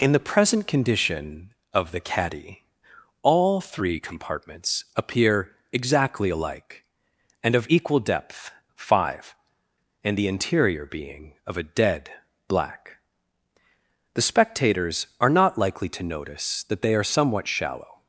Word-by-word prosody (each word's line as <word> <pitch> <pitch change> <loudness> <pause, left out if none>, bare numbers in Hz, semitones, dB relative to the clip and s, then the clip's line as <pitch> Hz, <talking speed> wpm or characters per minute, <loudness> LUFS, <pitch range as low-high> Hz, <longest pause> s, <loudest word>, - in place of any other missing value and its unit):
In 135 +1 +5
the 145 - +2
present 210 +1 +4
condition 95 - -1 0.2
of - - 0
the - - -5
caddy - - -5 0.6
all 185 +3 +4
three 90 - -4
compartments - - -5
appear 105 -4 +2 0.2
exactly 125 -6 +1
alike, 80 -2 -7 0.6
and 115 - +2
of 120 -2 +3
equal 155 -3 +3
depth 105 - -4 0.2
five - - 0 0.7
and 105 0 -1
the 100 0 +1
interior 95 - +1
being 75 +1 -13
of 90 - -7
a 80 -3 -7
dead - - +1 0.4
black, - - -3 1.2
the 120 - +1
spectators 110 - +2
are 125 - +6
not 185 +3 +5
likely 95 -1 -2
to 85 +1 -7
notice 75 -1 -5
that - - -3
they 115 -2 +2
are 105 -1 +2
somewhat 125 -6 +1
shallow. - - -3
105 Hz, 125 wpm, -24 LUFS, 85-145 Hz, 1.2 s, are